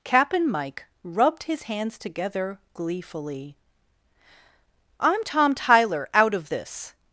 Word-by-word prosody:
Cap'n 300 +6 +3
Mike 140 - -6 0.2
rubbed 235 - +1
his 315 -1 -5
hands 220 0 -6
together 190 +2 -6
gleefully. 155 -5 -8 1.4
"I'm 440 - +2
Tom 295 -7 +3
Tyler 230 -4 +4
out 215 0 +6
of 170 -7 -4
this." - - -8
210 Hz, 110 wpm, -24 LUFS, 170-270 Hz, 1.4 s, out